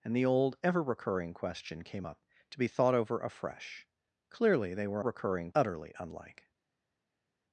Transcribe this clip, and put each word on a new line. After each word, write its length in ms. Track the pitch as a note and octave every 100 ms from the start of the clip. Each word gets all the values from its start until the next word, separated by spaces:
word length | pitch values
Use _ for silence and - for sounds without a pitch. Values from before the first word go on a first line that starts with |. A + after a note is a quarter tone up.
And 120 | A2+
the 100 | A#2+
old 300 | C3 C3 C3+ -
ever 180 | F3 F3+
recurring 520 | C#3 A2+ - F#2 E2+
question 500 | F2 F#2 E2+ - D#2+
came 240 | E2+ G2+
up 180 | F2 D2 _ _ _
to 80 | -
be 80 | A#2+
thought 280 | - B2+
over 240 | B2 A2 A#2
afresh. 680 | - - D2+ - - - - _ _ _ _
Clearly 460 | - A3+ E3 F#2
they 120 | F#2 G#2
were 160 | G2+
recurring 520 | A#2 - G2+ F#2 E2+
utterly 380 | D3+ B2 E2 D2+ -
unlike. 520 | E2 E2 D#2+ - _ _ _ _ _ _ _ _ _ _ _